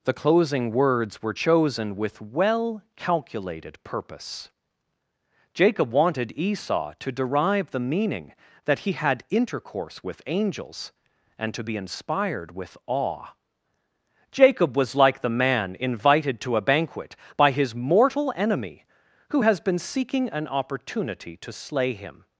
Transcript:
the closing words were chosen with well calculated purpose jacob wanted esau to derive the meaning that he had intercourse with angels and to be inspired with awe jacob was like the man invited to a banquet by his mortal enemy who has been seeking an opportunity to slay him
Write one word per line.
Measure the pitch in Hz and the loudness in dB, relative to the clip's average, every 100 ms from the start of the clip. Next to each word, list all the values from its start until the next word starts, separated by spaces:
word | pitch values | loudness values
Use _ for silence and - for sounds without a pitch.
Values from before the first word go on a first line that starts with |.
the | - | -2
closing | 123 151 170 156 139 120 | 0 4 4 4 0 0
words | 117 139 123 110 - | 2 2 2 -2 -4
were | 110 | -6
chosen | 104 160 165 156 120 107 98 | -2 4 4 4 0 -6 -2
with | 107 - | -4 -6
well | 107 131 202 226 233 214 _ | -8 0 0 0 -4 -6 _
calculated | - - 170 - 110 92 80 78 - | -8 -2 -2 -2 -8 -6 -8 -12 -16
purpose | - 113 - 73 - - - _ _ _ _ _ _ _ _ _ _ | -8 -8 -8 -16 -12 -14 -16 _ _ _ _ _ _ _ _ _ _
jacob | - 190 214 127 | 2 2 4 0
wanted | 123 170 135 113 127 | 4 2 0 -6 -4
esau | 185 208 - 92 76 - | -4 -4 -2 -4 -4 -8
to | 135 | -8
derive | 127 131 143 170 202 165 | -4 -2 0 2 0 -2
the | 131 | -4
meaning | 123 170 220 104 73 _ _ _ | -2 -2 -2 -4 -10 _ _ _
that | - 143 | -2 0
he | 202 | 0
had | 156 156 127 - | -2 0 0 0
intercourse | 214 247 131 - 104 80 - | -2 0 -4 -6 -8 -8 -8
with | 92 85 | -10 -8
angels | - 175 214 127 69 - - _ _ _ _ - | -4 -2 -2 -4 -10 -12 -14 _ _ _ _ -6
and | 110 | -6
to | 117 | -4
be | 113 | -6
inspired | 104 92 - - 165 202 117 82 | -6 -6 -12 -6 -4 -2 -6 -8
with | 87 90 - - | -10 -12 -14 -6
awe | 135 113 76 - _ _ _ _ _ _ _ _ _ _ | -4 -2 -6 -14 _ _ _ _ _ _ _ _ _ _
jacob | - 269 262 160 123 | 6 6 8 2 2
was | 127 | 0
like | 139 135 - | 6 4 4
the | 120 | -2
man | 117 131 123 95 92 | 2 2 2 -2 -4
invited | 127 113 143 151 143 123 | -4 2 4 4 2 -4
to | 127 | -2
a | 113 | 0
banquet | 104 147 160 104 80 - - | 2 2 0 -6 -12 -16 -12
by | - 143 | 2 4
his | 135 135 | 4 -2
mortal | 117 127 180 262 285 294 | -2 2 4 6 2 -2
enemy | - 214 170 95 73 _ _ _ _ _ | 0 0 0 -2 -10 _ _ _ _ _
who | 294 | 2
has | 214 202 | 4 4
been | - 175 | 0 -2
seeking | - 269 254 269 254 | -2 -4 -2 -2 -2
an | 151 156 | -4 -4
opportunity | 139 131 131 - 226 139 92 85 85 | -4 -4 -8 -6 -4 -4 -6 -10 -12
to | - | -14
slay | - - 143 127 | -14 -6 -2 -2
him | 104 95 71 _ | -2 -12 -14 _